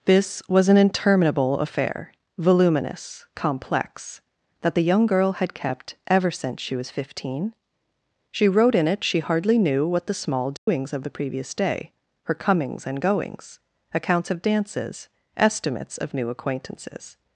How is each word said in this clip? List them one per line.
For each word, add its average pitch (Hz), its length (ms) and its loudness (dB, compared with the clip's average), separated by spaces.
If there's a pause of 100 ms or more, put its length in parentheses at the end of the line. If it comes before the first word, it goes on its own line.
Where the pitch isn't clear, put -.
This 190 440 2
was 185 180 4
an 196 100 8
interminable 175 800 4
affair, - 520 -4 (280)
voluminous, 175 960 2
complex, - 840 -6 (420)
that - 120 0
the 170 100 0
young 190 220 4
girl 190 280 2
had 185 200 -4
kept - 420 -8 (120)
ever 185 240 2
since - 280 -8
she - 160 -6
was 127 140 -6
fifteen. 139 640 -6 (800)
She - 160 2
wrote 220 260 4
in 165 140 2
it 190 160 -2
she - 160 -2
hardly 175 400 2
knew 147 280 2
what 175 200 -2
the 202 80 -4
small 131 340 -4
doings 143 420 -2
of 135 120 -6
the 143 80 -8
previous 135 420 -6
day, - 380 -4 (320)
her 165 100 -4
comings 151 540 0
and 135 120 -4
goings, - 600 -4 (340)
accounts 175 380 0
of 175 100 -4
dances, 208 680 -2 (300)
estimates - 640 -2
of 151 160 -6
new 120 160 -2
acquaintances. - 880 -8 (180)